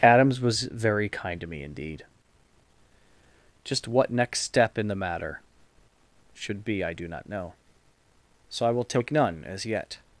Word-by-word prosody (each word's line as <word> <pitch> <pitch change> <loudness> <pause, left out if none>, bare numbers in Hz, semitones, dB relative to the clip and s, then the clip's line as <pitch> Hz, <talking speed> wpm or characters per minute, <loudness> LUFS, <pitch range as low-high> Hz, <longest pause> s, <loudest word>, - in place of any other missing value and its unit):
Adams 130 +2 +9
was 120 +1 +2
very 105 -3 +1
kind 85 -3 -5
to 85 - -8
me 80 -4 -10
indeed. 75 +2 -10 1.6
Just 135 -3 -1
what 125 +2 +4
next 120 0 +2
step 120 -5 +4
in 110 -2 0
the 100 - -2
matter 90 -3 -5 0.9
should 105 0 -7
be 105 -5 -1
I 80 - -2
do 85 +1 -9
not 85 -2 -11
know; - - -7 1.0
so - - -1
I 115 - +5
will 120 +1 +1
take 125 0 -1
none 135 - +2
as 95 +2 -7
yet. 110 -2 -4
110 Hz, 160 wpm, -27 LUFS, 85-120 Hz, 1.6 s, Adams